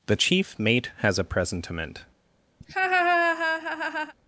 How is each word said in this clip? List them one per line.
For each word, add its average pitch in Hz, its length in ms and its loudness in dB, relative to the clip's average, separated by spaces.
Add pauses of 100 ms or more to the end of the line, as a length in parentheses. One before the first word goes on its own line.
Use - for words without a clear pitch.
THE 104 80 4
CHIEF - 440 0
MATE 113 420 2
HAS 95 200 2
A 92 60 -2
PRESENTIMENT. 85 800 -4 (2250)